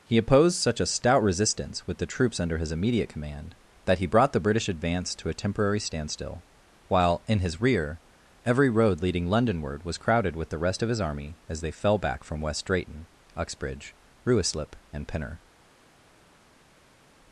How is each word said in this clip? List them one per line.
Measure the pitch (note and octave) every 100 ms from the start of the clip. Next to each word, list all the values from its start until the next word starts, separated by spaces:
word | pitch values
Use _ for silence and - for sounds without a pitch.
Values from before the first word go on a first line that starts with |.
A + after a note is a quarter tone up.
"He | _ A2+
opposed | A2 C3+ F3 F3
such | B2 -
a |
stout | F2+ - A#2+ C3+
resistance | G#2+ F2 A2 - D2 -
with | - -
the |
troops | F2 - B2 -
under | E2+ E2
his | D#2+
immediate | E2 G#2+ A#2 D2
command | D2+ D2 D2 D#2+ - _ _
that | - F2+
he | F2+
brought | A2 C#3
the | A2
British | F#2 A2 -
advance | D#2+ E2+ F2 F2
to | - E2
a |
temporary | D#2 G#2 G2 G2+ G#2
standstill, | - D#2 D2+ - C#2 F2 - _ _ _ _
while | F#2+ F2 E2+ -
in | G#2+
his | F2+ E2
rear | B2 G#2+ D2 E2 _ _ _ _
every | A#2 B2 C#3
road | A2 A2+ E2+
leading | F#2 F2 F2
Londonward | G#2+ B2 E2+ C#2+ D2
was | E2+ -
crowded | - A#2 F#2+
with | D#2 D#2
the | D#2
rest | F2 -
of | A2+
his | A#2+
army | E2 D2 D2 D#2+ -
as | D#2
they | D#2
fell | - G2+ G#2
back | D#2 B1
from | - D#2
West | D2+ D2
Drayton, | - F#2 - D2+ E2 _ _
Uxbridge, | - E2 - C#2 C2+ - - _ _
Ruislip | A#2+ A#2+ F2 D#2+ C#2+ - -
and | D2+ C#2+
Pinner. | E2+ C2 E2 _ _ _ _ _ _ _ _ _ _ _ _ _ _ _ _ _ _ _